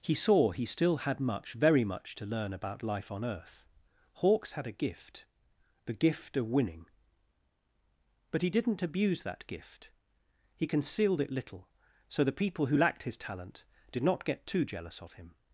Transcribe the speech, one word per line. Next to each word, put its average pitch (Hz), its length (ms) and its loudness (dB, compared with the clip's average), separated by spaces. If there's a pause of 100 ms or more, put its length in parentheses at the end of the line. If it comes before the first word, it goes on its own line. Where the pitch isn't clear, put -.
He - 120 0
saw 151 380 6
he 117 140 -4
still 170 320 0
had 156 220 -2
much, 120 340 -4
very 143 340 6
much - 320 -6
to - 80 -10
learn 104 280 -4
about 98 300 -6
life 104 280 -4
on 104 140 -4
Earth. 98 400 -8 (500)
Hawkes 208 380 2
had 135 140 -8
a 113 40 -6
gift - 540 -8 (640)
the 120 60 -4
gift - 420 0
of 120 100 0
winning. 104 380 0 (1500)
But 160 120 0
he 180 80 2
didn't 226 320 2
abuse 180 400 0
that - 240 -8
gift. - 420 -12 (680)
He 160 120 -2
concealed 165 520 2
it 143 120 -2
little, 117 360 -8 (420)
so - 140 2
the 131 80 4
people 170 360 0
who 143 100 2
lacked 151 300 2
his - 160 -8
talent 92 460 -10 (260)
did 123 120 -2
not 170 220 0
get - 220 -4
too 175 180 0
jealous 85 380 -10
of 82 100 -18
him. 85 220 -18 (180)